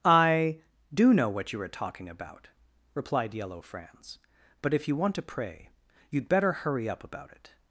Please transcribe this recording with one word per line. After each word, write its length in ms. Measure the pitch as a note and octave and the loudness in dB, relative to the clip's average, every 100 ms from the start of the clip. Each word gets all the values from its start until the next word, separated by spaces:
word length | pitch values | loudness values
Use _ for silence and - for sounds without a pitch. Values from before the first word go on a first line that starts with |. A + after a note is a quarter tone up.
"I 580 | F3+ E3 E3 D#3+ D#3+ D#3 _ _ _ | 6 6 6 4 0 -4 _ _ _
do 200 | D3 B3 | 4 6
know 160 | G#3 A2+ | 6 4
what 240 | G2+ - | -2 -6
you 80 | A2 | -6
are 60 | F#2 | -8
talking 420 | - F#2+ - F2+ | -6 -8 -8 -14
about," 400 | E2+ D#2+ - - _ _ _ _ | -12 -14 -16 -20 _ _ _ _
replied 400 | - C3 C#3 A2+ | -12 -2 -2 -2
Yellow 280 | G#2+ F#2+ F2 | -6 -8 -10
Franz; 580 | - F2+ E2 - - - _ _ _ _ | -12 -14 -14 -20 -20 -20 _ _ _ _
"but 120 | C#3 | -2
if 140 | D3 D3+ | 0 0
you 80 | |
want 200 | D3 G3 | 0 0
to 60 | F#3+ | -2
pray 480 | - - G#2+ D#2 - _ _ _ _ | -8 -8 -8 -10 -20 _ _ _ _
you'd 200 | C#3+ A#2+ | -6 2
better 220 | F#3 F#3+ | 2 2
hurry 380 | - D#3 C3+ A2 | 0 -2 -2 -4
up 140 | F#2 | -6
about 280 | - - - | -10 -14 -14
it." 200 | - - _ _ | -20 -20 _ _